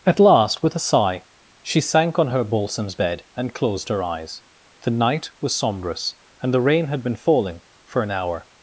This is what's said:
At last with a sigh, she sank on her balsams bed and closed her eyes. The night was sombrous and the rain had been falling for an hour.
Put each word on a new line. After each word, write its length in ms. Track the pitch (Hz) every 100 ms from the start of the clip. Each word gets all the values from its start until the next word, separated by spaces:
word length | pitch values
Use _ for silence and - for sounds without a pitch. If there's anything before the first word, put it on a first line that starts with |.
At 140 | - 160
last 440 | 202 143 107 -
with 120 | 160
a 40 | 165
sigh, 440 | - 135 98 92 - _ _ _
she 200 | - 160
sank 360 | - 160 170 160
on 100 | 143
her 140 | 127
balsams 520 | 107 107 104 - 104
bed 300 | - 90 87 -
and 180 | - 127
closed 360 | - 123 95 -
her 140 | 104
eyes. 400 | 90 82 80 - _ _ _ _
The 80 | -
night 400 | 117 117 156 - _
was 140 | 135
sombrous 600 | - 117 98 90 82 - - _ _
and 120 | 131
the 80 | 127
rain 260 | 127 160 156
had 160 | 139
been 120 | 120
falling 460 | 110 - 143 95 82 _ _
for 180 | _ 127
an 100 | 104
hour. 360 | 98 90 85 - _